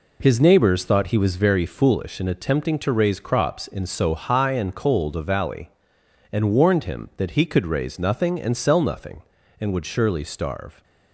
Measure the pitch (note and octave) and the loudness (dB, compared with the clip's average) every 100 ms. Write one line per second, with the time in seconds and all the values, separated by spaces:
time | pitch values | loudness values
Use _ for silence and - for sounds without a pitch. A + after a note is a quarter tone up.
0 | _ _ C#3 A#2 D#3+ F#3+ A2 F2+ - G2+ | _ _ 2 6 6 6 6 2 2 0
1 | G2 A2 G2 F2+ G#2 F#2+ E2 - C#3 F#2 | 2 0 0 2 2 2 -2 2 2 2
2 | - - F#2 F2+ - C#3+ D#3 D#3 - A2+ | -4 -6 -4 -4 -2 -2 -2 -4 -2 2
3 | G#2+ F#2+ - B2 C#2+ - - - F2+ - | 0 0 -2 0 0 -4 -12 -8 -6 -2
4 | F2 D#2+ - B2+ C3+ C3 F#2+ - D3 A#2 | -2 -2 0 0 0 -2 -4 -2 0 0
5 | D2+ D#2+ D#2 G2 E2 G1+ - _ _ _ | 0 -4 -2 -2 -2 -8 -14 _ _ _
6 | _ _ _ G#2 G#2+ A2+ E3+ F3 G2+ B1 | _ _ _ -2 0 4 4 2 -2 -8
7 | A1 - F#2+ - - C#3 E2+ D2+ C2 - | -10 -6 -4 -2 0 0 0 -4 -4 -4
8 | F2+ G#2+ F3 F3+ A2 A#2+ - E3+ B2 - | -2 0 -2 -2 -4 -2 2 2 0 -4
9 | - - _ _ _ _ G#2+ F#2 D#2 - | -12 -18 _ _ _ _ -4 -4 -4 0
10 | A2 E2 C#2+ - C#2+ G1+ G1+ _ _ _ | 0 0 -6 -6 -6 -6 -14 _ _ _
11 | _ | _